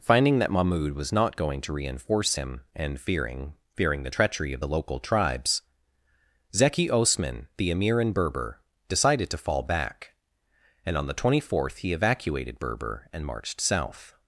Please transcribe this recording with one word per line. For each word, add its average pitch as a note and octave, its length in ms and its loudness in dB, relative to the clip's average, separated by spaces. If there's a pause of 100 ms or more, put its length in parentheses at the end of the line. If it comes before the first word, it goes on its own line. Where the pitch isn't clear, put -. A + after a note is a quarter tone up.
Finding C3 380 6
that G2+ 120 2
Mahmud F2 440 2
was C#2+ 180 -4
not G#2+ 220 4
going C#2+ 260 -2
to D2+ 120 -6
reinforce C#2+ 640 0
him, C2 280 -4 (140)
and C#2+ 260 -4
fearing C2+ 540 -4 (200)
fearing C#2+ 300 0
the B1+ 60 -6
treachery C#2+ 460 0
of B1+ 80 -6
the C#2+ 80 -4
local D2 320 -2
tribes, D2 640 0 (880)
Zeki D3 380 2
Osman, D2+ 560 0 (100)
the F2 140 0
Emir G#2 280 2
in A#2 120 2
Berber, C2+ 480 -2 (280)
decided A#2 440 2
to - 60 -4
fall C2+ 260 -2
back, D#2+ 500 -4 (720)
and E2 120 0
on C#2+ 100 -2
the C#2+ 60 -4
twenty C#3 320 2
fourth C#2 320 -2
he F2+ 160 -2
evacuated D2+ 680 -2
Berber A1+ 540 -6
and D#2 120 -6
marched - 360 -8
south. - 540 -2 (120)